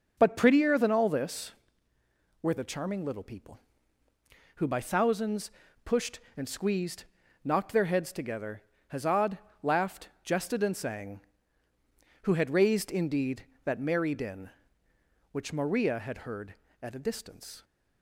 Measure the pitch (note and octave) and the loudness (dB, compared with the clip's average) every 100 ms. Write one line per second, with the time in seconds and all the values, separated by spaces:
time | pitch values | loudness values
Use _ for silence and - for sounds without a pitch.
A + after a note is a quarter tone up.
0 | _ _ A3+ - B3 C#4 D4+ C#4+ G#3+ A3 | _ _ 4 6 6 6 6 4 4 4
1 | A3 C#3+ C3+ - - - _ _ _ _ | 2 0 -2 -6 -12 -18 _ _ _ _
2 | _ _ _ _ D#3+ D3+ A#2+ - F3 G3+ | _ _ _ _ -2 -2 -4 -6 -4 -4
3 | D3+ G#2+ - G#2 - - _ _ _ _ | -4 -6 -10 -14 -14 -20 _ _ _ _
4 | _ _ _ - _ - D3+ B2 - F3+ | _ _ _ -20 _ -4 -2 -2 0 2
5 | A#3 G#3 A3 G#3+ - - - _ - A#3+ | 2 2 -2 -4 -6 -18 -20 _ 0 0
6 | - - - - C3+ - G3+ G3 F3 - | 0 -12 -16 -10 -10 -2 0 0 -2 -8
7 | - _ _ _ C3+ D#3+ - A3 F3+ F#3 | -18 _ _ _ 0 0 2 2 4 0
8 | E3 - A#2+ A2+ G#2+ G#2 _ _ _ C#3 | 0 -8 -6 -6 -6 -10 _ _ _ -4
9 | D3+ F#3+ G#3 F#3+ - _ C#3+ D#3+ F#3+ - | 0 2 2 -2 -14 _ 2 2 2 -6
10 | - _ - F3 - A#3 G3+ F#3 C3 G#2+ | -20 _ -2 -2 0 0 0 0 -4 -6
11 | G2+ G2+ _ _ _ _ _ _ _ _ | -10 -12 _ _ _ _ _ _ _ _
12 | _ _ - E3 C#3 E3 G#3 G#3+ - F#3+ | _ _ 0 2 2 4 6 4 0 -2
13 | D#3+ C#3+ C3 C3 - _ - B2 C#3+ E3+ | 0 0 0 -4 -10 _ -4 -2 0 0
14 | D#3+ C3+ A2+ F#2+ F#2+ - _ _ _ _ | 0 -2 -4 -8 -14 -18 _ _ _ _
15 | _ _ _ C#3+ - D3+ D3 A3+ F#3+ A#2 | _ _ _ -8 -6 -4 0 2 0 0
16 | A2 - B2 G#2 G2+ - _ _ A#2+ C3 | -6 -8 -8 -10 -10 -18 _ _ -12 -6
17 | F#3 - - - - - _ _ _ _ | -6 -6 -14 -18 -18 -20 _ _ _ _